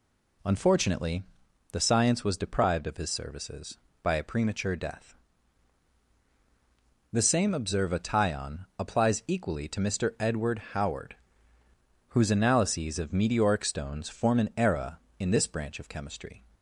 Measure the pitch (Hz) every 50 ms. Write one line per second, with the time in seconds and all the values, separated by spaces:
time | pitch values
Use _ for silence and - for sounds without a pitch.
0 | _ _ _ _ _ _ _ _ _ 101 98 - - 180 190 175 - 98 87 -
1 | - 82 85 95 101 - - _ _ _ _ _ _ _ - 85 - - 117 113
2 | 120 120 120 117 - 104 90 - 92 - - - 113 95 85 82 73 78 73 -
3 | 80 - - - 76 73 71 71 - - 73 73 76 - - _ _ _ _ _
4 | - 87 82 78 76 - - 113 113 110 101 - - 98 92 78 - 73 71 -
5 | - - - _ _ _ _ _ _ _ _ _ _ _ _ _ _ _ _ _
6 | _ _ _ _ _ _ _ _ _ _ _ _ _ _ _ _ _ _ _ _
7 | _ _ - 117 107 - - 165 196 208 190 151 113 92 101 98 98 85 90 82
8 | - - - 107 104 92 73 67 67 69 76 87 92 _ _ - - - - 123
9 | 113 113 104 - _ - 185 185 - - 80 73 73 78 - 104 98 101 - -
10 | 123 113 - _ 107 113 113 110 110 117 117 110 - - - 98 101 92 73 67
11 | - - - _ _ _ _ _ _ _ _ _ _ _ _ _ _ _ _ _
12 | _ _ - 120 113 98 107 101 110 120 131 123 101 - - 85 80 78 76 -
13 | 82 73 95 95 104 113 120 117 107 104 104 107 - - - 92 71 69 73 76
14 | 80 - - - - 117 120 120 107 107 - - 117 110 85 71 64 65 - -
15 | _ _ _ _ 95 90 104 143 - - - 80 73 71 - - 78 - - 78
16 | 71 71 - - - - - - _ _ _ _